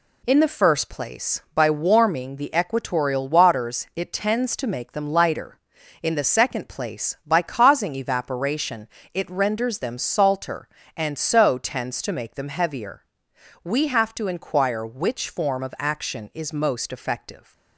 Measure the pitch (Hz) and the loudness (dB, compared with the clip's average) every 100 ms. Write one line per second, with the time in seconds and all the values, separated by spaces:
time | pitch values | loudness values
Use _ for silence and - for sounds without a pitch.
0 | _ _ - 285 302 - 185 147 - - | _ _ 2 4 4 4 4 4 -2 -8
1 | 120 123 - - _ - 156 151 165 220 | -10 -8 -6 -8 _ 2 2 4 4 4
2 | 220 147 127 139 147 165 175 233 - 170 | 4 0 -6 -8 -2 -2 0 -4 -2 0
3 | 143 135 135 165 185 143 120 123 - - | 2 0 2 6 6 4 -2 -6 -8 -8
4 | 175 - 214 233 254 - 247 139 120 151 | -6 -4 -2 0 -2 -2 -4 -4 -6 -6
5 | 147 160 170 135 82 - _ _ - - | 0 2 2 2 -8 -18 _ _ -20 -6
6 | 160 151 139 165 165 - - - 120 104 | -2 -2 0 2 2 0 -8 -8 -8 -6
7 | - - 147 160 - - 247 285 185 135 | -10 -10 2 2 2 4 6 6 0 -4
8 | 131 127 - 123 139 151 - 113 107 - | -2 -4 -2 -2 -2 -2 -6 -8 -14 -20
9 | - 190 190 185 202 214 247 214 123 123 | -8 -6 -6 0 0 0 -2 -2 -6 -6
10 | - - 196 196 - 95 - _ - - | -4 2 2 2 -4 -10 -10 _ -18 -6
11 | 156 147 - 226 190 127 - 135 123 - | -4 -4 2 6 6 4 -4 -6 -6 -6
12 | - 160 117 - 139 143 175 139 101 - | -6 -4 -6 -6 -6 -2 -2 -2 -8 -12
13 | _ _ _ _ - _ 165 240 294 254 | _ _ _ _ -20 _ -2 0 2 0
14 | 220 - 202 175 - 147 131 113 113 127 | -2 -2 -4 -6 -2 0 2 -2 -6 -2
15 | 180 - - - 151 131 131 - 147 151 | -4 -2 -8 -4 -2 -2 -6 -4 -4 -4
16 | - 127 107 - 156 151 151 123 - 123 | -8 -8 -10 -10 -6 -2 -2 -2 -8 -8
17 | - 120 - - _ _ _ | -6 -6 -8 -20 _ _ _